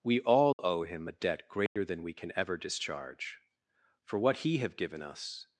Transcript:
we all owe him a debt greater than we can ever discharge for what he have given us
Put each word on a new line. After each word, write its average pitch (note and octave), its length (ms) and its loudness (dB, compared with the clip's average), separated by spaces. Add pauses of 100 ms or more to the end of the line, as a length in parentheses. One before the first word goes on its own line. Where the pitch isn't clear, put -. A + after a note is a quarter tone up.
we A#2+ 180 4
all C3+ 440 6
owe F2 160 2
him E2 260 -6
a E2+ 60 -6
debt - 380 -2
greater G2+ 340 -2
than E2+ 200 -4
we E2+ 120 -6
can E2+ 220 -10
ever F#2+ 200 0
discharge - 840 -8 (640)
for - 140 -2
what B2+ 200 4
he D#3+ 220 0
have A#2 180 -2
given D#2+ 260 -4
us - 440 -12 (140)